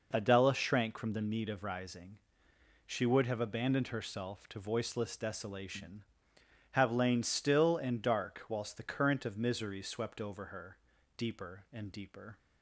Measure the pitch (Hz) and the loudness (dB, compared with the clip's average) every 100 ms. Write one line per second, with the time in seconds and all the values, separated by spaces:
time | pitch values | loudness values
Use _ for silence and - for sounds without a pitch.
0 | _ 113 101 123 131 131 - 131 113 - | _ 0 6 8 8 4 2 2 0 -4
1 | 113 107 107 113 107 101 101 90 92 90 | -4 -2 -2 -2 -2 -4 -6 -6 -8 -12
2 | 90 104 _ _ _ _ _ _ - - | -16 -20 _ _ _ _ _ _ -12 0
3 | 123 131 123 117 117 113 131 135 123 113 | 4 4 4 0 -2 0 0 0 0 -6
4 | - 107 95 101 - 107 101 117 117 123 | -6 -8 -8 -10 -12 -10 -2 -2 0 -2
5 | 113 - 110 104 104 98 95 - 85 104 | -4 -4 -6 -6 -8 -8 -10 -12 -12 -16
6 | - _ _ _ _ _ _ 135 127 120 | -18 _ _ _ _ _ _ 4 4 6
7 | 123 120 113 - 143 147 165 170 131 120 | 4 4 2 0 4 6 6 4 0 0
8 | 120 107 95 - - 110 104 - - - | 2 2 0 -10 -6 -6 -6 -10 -10 0
9 | 139 135 120 104 120 110 107 98 95 - | 2 2 -2 0 0 0 -4 -6 -8 -6
10 | 107 - 104 98 92 95 90 - _ _ | -6 -6 -8 -8 -10 -12 -14 -18 _ _
11 | _ - 117 101 90 95 - 113 104 101 | _ -4 -4 -4 -12 -12 -14 -10 -10 -10
12 | 95 98 98 - _ _ | -12 -14 -16 -18 _ _